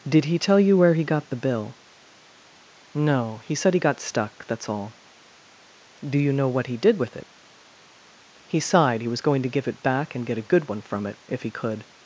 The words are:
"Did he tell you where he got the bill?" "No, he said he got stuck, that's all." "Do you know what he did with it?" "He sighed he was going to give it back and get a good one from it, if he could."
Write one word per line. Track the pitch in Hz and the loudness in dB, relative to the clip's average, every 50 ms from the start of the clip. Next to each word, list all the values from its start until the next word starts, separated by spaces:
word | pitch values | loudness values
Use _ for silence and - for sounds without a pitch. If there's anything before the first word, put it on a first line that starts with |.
| _ | _
"Did | 143 147 156 135 | 4 2 2 4
he | 151 170 165 | 2 -2 -2
tell | - - 196 202 | 2 4 4 4
you | 202 196 196 | 6 6 6
where | 185 180 175 165 | 6 6 6 4
he | 165 156 | 2 0
got | 147 156 151 - - | 0 -2 -4 -2 -6
the | 131 | -8
bill?" | 120 120 135 123 113 104 104 - - - - - - - - - - - - - - - - - - - - - - - - - | -4 -2 -2 -2 -2 -6 -8 -12 -16 -20 -20 -20 -20 -20 -20 -20 -20 -20 -20 -20 -20 -20 -20 -20 -20 -20 -20 -20 -20 -20 -8 -2
"No, | 151 151 151 143 131 117 113 110 113 - | 0 2 2 2 2 0 -4 -8 -12 -6
he | - 156 | -6 -6
said | - - 190 180 | 0 0 2 2
he | 180 | 4
got | 165 151 131 - | 2 0 0 -2
stuck, | - - - 131 107 107 - - - | -8 -4 -2 -2 -4 -4 -8 -18 -8
that's | - 117 110 - | -8 -8 -6 -4
all." | - 107 104 101 110 - - - - - - - - - - - - - - - - - - - - - - - | -6 -6 -6 -6 -10 -12 -18 -20 -20 -20 -20 -20 -20 -20 -20 -20 -20 -20 -20 -20 -20 -20 -20 -20 -20 -18 -12 -8
"Do | 143 131 | -2 0
you | 143 143 143 135 | 0 2 2 2
know | 139 139 131 | 2 0 0
what | 123 127 120 | 0 -2 -2
he | 131 123 | -4 -6
did | 113 - 208 233 | 2 2 2 4
with | 180 127 - - | 2 -2 -4 -6
it?" | - - - _ - - - - - - - - - - - _ - - - - - - - _ - - | -16 -18 -18 _ -20 -20 -20 -20 -20 -20 -20 -20 -20 -20 -20 _ -20 -20 -20 -20 -20 -20 -20 _ -20 -10
"He | - - 160 | -4 -4 -4
sighed | - - - 180 156 131 117 113 | 0 4 4 4 4 4 2 0
he | 117 | -2
was | 117 117 113 | -4 -4 -2
going | - 151 143 135 127 | 0 0 0 2 0
to | 131 | -2
give | 131 143 131 | -4 -4 -4
it | 135 - - - | -4 -8 -2 -2
back | 139 131 135 151 - - | -2 0 0 -4 -6 -8
and | 131 120 | -8 -6
get | 120 120 | -4 -6
a | 113 | -6
good | 110 - 180 175 151 | 0 2 0 0 2
one | - - 107 | -2 -8 -10
from | - - 107 101 104 | -8 -8 -6 -6 -6
it, | 98 107 - - | -6 -8 -10 -10
if | - 127 120 - | -10 -8 -8 -8
he | 113 | -10
could." | - - - 113 110 107 107 - - - - | -8 -6 -6 -6 -6 -6 -10 -18 -20 -20 -20